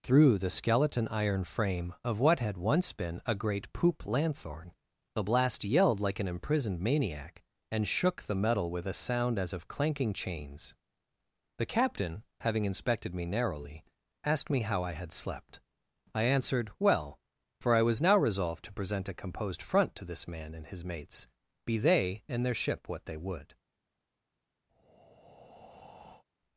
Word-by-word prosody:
Through 130 -5 +7
the 95 - -2
skeleton 120 +4 +4
iron 105 -3 0
frame 90 -2 -2
of 115 -3 -2
what 155 +5 +6
had 105 -5 -3
once 150 - +2
been 85 0 -6
a 115 - +2
great 100 -1 -3
poop 175 - +1
lanthorn, 100 - -3 0.4
the 110 - -1
blast 125 +4 +2
yelled 120 - +4
like 100 -1 -2
an 100 - -1
imprisoned 95 - -2
maniac, 90 - -2 0.3
and 110 -1 -1
shook 180 - +2
the - - -3
metal 100 -3 +1
with 90 +1 -5
a 95 - -1
sound 120 -1 +2
as 95 -2 -1
of 90 -2 -8
clanking 145 -5 -1
chains. 75 -6 -6 0.8
The 115 - -2
captain, 105 - -1 0.2
having 110 -2 0
inspected 100 0 -2
me 85 -1 -4
narrowly, 80 -8 -4 0.4
asked 150 0 +3
me 135 -4 +2
how 110 -4 -1
I 90 -1 -4
had 85 +1 -8
slept. - - -1 0.5
I 110 - +1
answered 125 -3 +2
"Well," 80 - +2 0.4
for 120 -1 +3
I 115 - +5
was 115 +1 +3
now 195 +5 +7
resolved 95 - 0
to 105 - -13
present 100 -1 -4
a 100 - -5
composed 95 +1 -6
front - - +2
to - - -10
this - - -5
man 80 -2 -9
and 80 -1 -12
his 90 -1 -11
mates, 85 -7 -6 0.4
be 115 -1 -1
they 95 -1 +3
and 120 -4 -2
their 125 -1 0
ship - - 0
what - - -7
they 80 - -8
would. 85 -2 -8
105 Hz, 160 wpm, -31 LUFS, 90-120 Hz, 0.8 s, Through